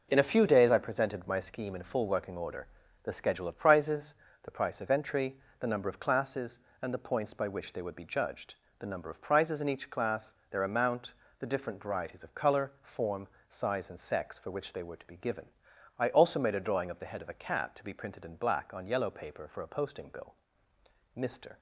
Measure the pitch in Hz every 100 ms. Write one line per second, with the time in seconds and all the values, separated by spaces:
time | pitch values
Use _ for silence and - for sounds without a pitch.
0 | _ 139 139 226 196 135 123 113 - 107
1 | 107 98 90 95 - - 104 92 90 131
2 | 104 95 - 87 82 67 71 - _ _
3 | - - 110 90 87 - 160 151 147 151
4 | 143 - - _ - - 95 - 98 139
5 | 147 143 131 131 - _ 120 107 98 -
6 | - 131 135 135 120 - _ _ 127 123
7 | - 120 107 - 104 98 - 92 87 82
8 | 85 139 87 - - - _ _ 107 92
9 | 80 - - 147 160 147 143 135 - -
10 | 110 110 - _ _ 101 95 113 123 120
11 | - - - _ 123 135 - 98 104 98
12 | 82 - 82 - 147 139 135 - - -
13 | 110 98 98 - _ - 110 98 90 87
14 | - 104 - - - 95 - 95 85 82
15 | - 87 120 110 - _ _ - - -
16 | 120 151 170 156 120 101 92 95 90 85
17 | 85 101 82 - - 147 62 - 101 92
18 | 104 - 82 82 120 80 - 98 92 127
19 | 107 - 78 - 76 - 80 - 143 -
20 | 71 - - _ _ _ _ _ _ _
21 | _ 120 123 - - -